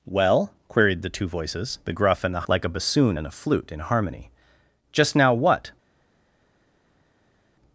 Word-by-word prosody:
"Well?" 100 Hz, -, +2 dB, 0.2 s
queried 100 Hz, -7 st, +2 dB
the 95 Hz, -, -6 dB
two 100 Hz, -, -5 dB
voices 80 Hz, -2 st, -6 dB
the -, -, -5 dB
gruff -, -, +1 dB
and 95 Hz, -, -1 dB
the 85 Hz, 0 st, -6 dB
like 90 Hz, -1 st, +1 dB
a 90 Hz, -, -4 dB
bassoon 120 Hz, -, +2 dB
and 75 Hz, -1 st, -7 dB
a -, -, -15 dB
flute -, -, -3 dB
in 80 Hz, -2 st, -11 dB
harmony, 105 Hz, +1 st, -4 dB, 0.6 s
"just 150 Hz, -1 st, +3 dB
now 135 Hz, -4 st, +6 dB
what?" 115 Hz, -, +1 dB
95 Hz, 155 wpm, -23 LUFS, 85-120 Hz, 0.6 s, now